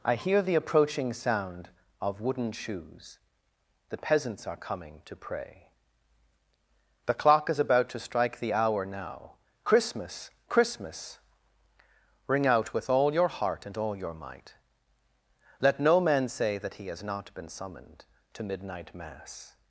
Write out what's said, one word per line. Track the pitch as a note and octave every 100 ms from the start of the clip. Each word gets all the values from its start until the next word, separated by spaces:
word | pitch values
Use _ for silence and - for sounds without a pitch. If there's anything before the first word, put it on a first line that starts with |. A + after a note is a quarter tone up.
I | -
hear | A#2+ F#3 G3+
the | F#3
approaching | E3 - D#3 D3+ D3 B2+
sound | A#2 B2 A2 F#2+ F2 F#2 _ _ _
of | G2 G2
wooden | A2+ B2+ A#2
shoes; | G#2+ - F#2+ D#2 D#2+ - - _ _ _ _ _ _ _
the | G#2+
peasants | - D3+ C3+ G2+ F#2+
are | E2+
coming | - F#2+ D#2+ D#2
to | -
pray. | F#2 - E2 - - - _ _ _ _ _ _ _ _ _ _ _ _ _
The | -
clock | A#2+ D3+ D3+ D3+
is | C#3+
about | C#3+ B2 B2
to | A#2+
strike | - B2 A#2+ -
the | A#2
hour | G#2 A2+ G#2
now | F#2+ G2 E2+ - - - _ _
Christmas! | - A#3 A#3 A3 F2 - - _ _
Christmas! | A#3 A#3 - E2+ - - - _ _ _ _ _ _ _ _ _ _
Ring | - C#3 C#3
out | A#2 G#2+
with | A2+ -
all | C3 C#3+
your | D#3 F3
heart | - G2 - G2+
and | G2+
all | G#2+
your | G2 F2
might! | D#2+ C#2 B1+ - - _ _ _ _ _ _ _ _ _ _
Let | C3+ C3+
no | D3 F3+
man | F3 C#3 B2+
say | - A2 G2+
that | G2 -
he | G2
has | E2+
not | G#2 G2+ -
been | - E2
summoned | - G2 D2 C2 D#2 - _ _
to | -
midnight | G#2 F#2+ G2 F2+ E2+
Mass." | F2 E2 - - - - _ _